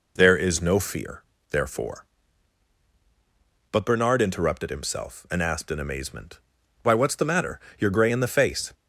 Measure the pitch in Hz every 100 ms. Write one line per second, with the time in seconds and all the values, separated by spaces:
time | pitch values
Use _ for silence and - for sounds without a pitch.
0 | _ - 92 87 92 85 87 101 - 82
1 | - - _ _ _ 73 69 - 58 -
2 | _ _ _ _ _ _ _ _ _ _
3 | _ _ _ _ _ _ _ 107 98 117
4 | 117 127 104 92 80 76 - 73 - -
5 | 55 - - 87 82 78 - 76 71 67
6 | 65 53 52 - _ _ _ _ 117 113
7 | 113 - 151 175 69 - - - 104 98
8 | 113 120 123 - 113 - - -